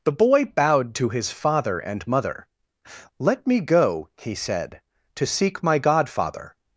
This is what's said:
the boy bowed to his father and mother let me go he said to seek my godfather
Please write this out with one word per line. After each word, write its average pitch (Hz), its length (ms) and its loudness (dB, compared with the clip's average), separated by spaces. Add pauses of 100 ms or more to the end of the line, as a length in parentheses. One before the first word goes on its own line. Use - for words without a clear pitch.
the 156 80 2
boy 254 340 4
bowed 143 500 2
to 120 160 0
his 113 200 -4
father 135 480 -2
and 101 300 -8
mother 117 400 -2 (720)
let 208 280 0
me 247 140 2
go 139 560 2
he 110 200 -8
said - 440 -6 (360)
to 139 100 0
seek - 380 -2
my 156 160 2
godfather 143 720 -2 (220)